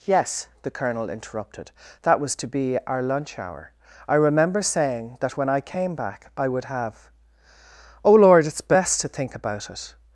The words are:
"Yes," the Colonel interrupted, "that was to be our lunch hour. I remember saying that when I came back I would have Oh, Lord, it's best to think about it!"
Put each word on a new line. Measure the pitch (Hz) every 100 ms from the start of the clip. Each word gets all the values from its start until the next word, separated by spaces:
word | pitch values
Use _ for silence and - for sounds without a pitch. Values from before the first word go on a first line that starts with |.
"Yes," | - 190 - - - _
the | 135
Colonel | - 127 117 107
interrupted, | 110 - 107 101 - - _ - -
"that | 170 139
was | 139 -
to | 127
be | 139 131 127 -
our | 131
lunch | 127 139 147 -
hour. | 92 73 - _ _ - -
I |
remember | 151 151 151 165 202
saying | 190 175 143 120 113 123
that | 127 -
when | 135
I | 139
came | - 185 185
back | 156 107 98 -
I | - 135
would | 127
have | 123 131 113 - _ _ _ _ _ _ _ - - -
Oh, | 208
Lord, | 214 196 175 151
it's | -
best | - 143 - -
to | 151
think | - 131
about | - 110 104 -
it!" | 92 - _ _